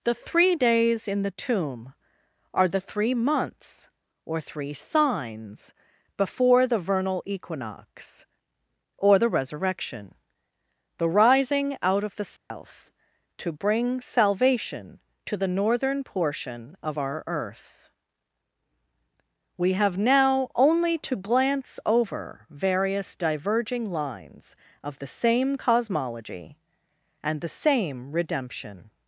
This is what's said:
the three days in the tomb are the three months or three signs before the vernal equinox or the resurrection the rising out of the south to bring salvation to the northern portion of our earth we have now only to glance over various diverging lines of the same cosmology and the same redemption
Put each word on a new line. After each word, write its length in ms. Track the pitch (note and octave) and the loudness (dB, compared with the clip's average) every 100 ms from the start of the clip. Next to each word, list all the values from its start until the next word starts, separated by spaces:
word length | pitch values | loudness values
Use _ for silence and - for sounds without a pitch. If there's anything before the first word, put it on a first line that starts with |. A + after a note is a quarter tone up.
the 120 | - | 0
three 400 | A#3+ - E4 F#4 | -2 0 2 4
days 520 | E4+ A#3+ A#3 A#3 A3+ - | 4 4 4 4 2 -2
in 140 | G3+ | -2
the 80 | G3 | -2
tomb 640 | - - A3 D3+ A#2+ B2 - _ _ _ _ _ | -4 -2 0 0 -4 -12 -18 _ _ _ _ _
are 120 | - F#3 | 2 2
the 140 | F#3+ | 2
three 320 | - G#3 A3 | -2 -2 0
months 760 | B3 A#3+ D4 D3+ _ - - - _ _ _ | 2 2 2 -2 _ -20 -20 -20 _ _ _
or 160 | - D#3+ | -4 -4
three 320 | - D3+ C#3+ | -4 -6 -6
signs 1000 | D3 - D#4 D4+ F3 A#2+ A2 A2 G#2+ - _ _ _ _ - | -8 0 2 2 0 -4 -8 -12 -14 -18 _ _ _ _ -4
before 480 | G3 - B3 B3 | -2 2 4 6
the 140 | B3+ A3+ | 4 0
vernal 420 | E3+ F#3+ F#3+ F#3+ | 0 0 0 -4
equinox 1000 | - G3 - D3+ A2+ F#2+ - - - - - _ _ _ _ _ _ _ | -4 -8 -6 -6 -6 -8 -16 -20 -20 -20 -20 _ _ _ _ _ _ _
or 220 | G3+ F#3+ | 4 6
the 100 | A3+ | 4
resurrection 880 | E3+ C3 D3+ F#3 F#3 - A2+ G3+ _ _ _ _ _ _ _ _ _ | 0 -2 -2 -4 -4 -8 -8 -12 _ _ _ _ _ _ _ _ _
the 100 | E3 | 2
rising 680 | F#3 A3+ C4+ C4 C#4+ C#4 C#4+ | 6 6 6 4 0 -2 0
out 200 | F#3 G3 | 0 0
of 120 | G3+ | -2
the 100 | - | -6
south 680 | G3+ - _ A2+ - - _ _ _ _ _ - | -8 -10 _ -14 -14 -20 _ _ _ _ _ -8
to 140 | F3 | -6
bring 500 | D#3 G3+ A3 A#3+ B3+ | -2 0 2 0 -2
salvation 1000 | - - G3+ G3 B3+ B3 - B2 F#2+ D2 _ _ | 0 4 4 4 2 2 -2 -8 -10 -16 _ _
to 120 | - F#3 | -8 -2
the 100 | F#3 | 0
northern 560 | F#3 G#3 A#3+ C4+ C#4 | 2 2 2 0 -2
portion 720 | C4 F#3 D#3 C#3 C#3 A#2+ A#2 D#3 | -4 0 0 -2 -8 -10 -12 -8
of 160 | D#3 D3 | -6 -2
our 260 | C3+ D3+ - | -4 -4 -4
earth 640 | E3+ G#2+ A2 - _ _ _ _ _ _ _ _ _ _ _ _ _ _ _ _ _ _ - | -4 -4 -10 -20 _ _ _ _ _ _ _ _ _ _ _ _ _ _ _ _ _ _ -2
we 160 | F3 | 0
have 240 | F#3 G#3 F3+ | 2 0 2
now 500 | A3 C4+ C4+ C4 C4 | 2 4 4 2 0
only 420 | - C#4 E4 E4+ E4 | 4 4 4 0 -2
to 180 | - G#3+ | -4 -6
glance 640 | G3 B3 C4 C#4 - - | 0 2 2 0 -6 -6
over 640 | - A#3 A3+ A#2+ E2+ - - | 0 2 0 -4 -8 -14 -18
various 680 | D3 F#3+ F#3 F#3+ G3 F#3+ | -4 0 0 0 -2 -6
diverging 760 | - E3 D3+ F3 A3 A3 B3 A3 | -4 -2 -2 0 -2 -2 -6 -4
lines 680 | E3+ C#3+ G#2 D2+ - - - _ _ | -4 -4 -6 -14 -20 -20 -20 _ _
of 160 | D3 C#3+ | -10 -8
the 80 | C#3 | -12
same 520 | - A#3 A#3+ C4 C#4 | 0 2 2 0 -2
cosmology 1000 | - A#3 A3+ E3+ B2+ A#2 A2 F#2+ E2 - _ _ _ _ _ _ | 2 2 2 -2 -2 -6 -10 -10 -12 -18 _ _ _ _ _ _
and 200 | D3 D#3 | -4 -4
the 120 | D#3+ | -6
same 600 | - D4+ C4+ F3 B2+ C3 | 0 2 2 0 -6 -4
redemption 760 | D#3+ E3+ D3+ B2+ - A2+ F#2+ G2 _ | -2 -2 -4 -6 -10 -12 -14 -18 _